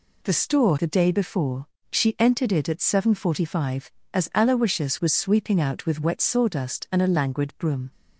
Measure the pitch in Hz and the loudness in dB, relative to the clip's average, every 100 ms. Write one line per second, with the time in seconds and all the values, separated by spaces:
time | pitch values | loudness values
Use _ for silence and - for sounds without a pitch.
0 | _ _ - 175 - 294 226 143 165 190 | _ _ -2 -2 0 2 4 2 0 2
1 | 175 180 190 190 139 127 143 _ _ - | 2 2 -2 -2 -2 -4 -10 _ _ 0
2 | 226 - 233 247 240 175 147 160 - 196 | 0 2 2 2 0 0 0 -4 0 2
3 | 226 208 180 156 165 170 135 131 - - | 2 0 0 -2 -2 -2 -2 -4 -8 -20
4 | - 185 170 202 226 254 226 - 143 - | -6 -4 -2 0 2 2 0 0 -4 -2
5 | 165 - - 214 208 190 143 - - 156 | -2 -2 0 0 2 0 0 -2 -4 -2
6 | 151 - - 247 233 143 131 - - 180 | -2 -2 -2 0 0 -2 -6 -8 -4 0
7 | 185 170 135 131 143 _ 165 135 131 _ | 2 2 0 -2 -4 _ -4 -2 -6 _
8 | _ | _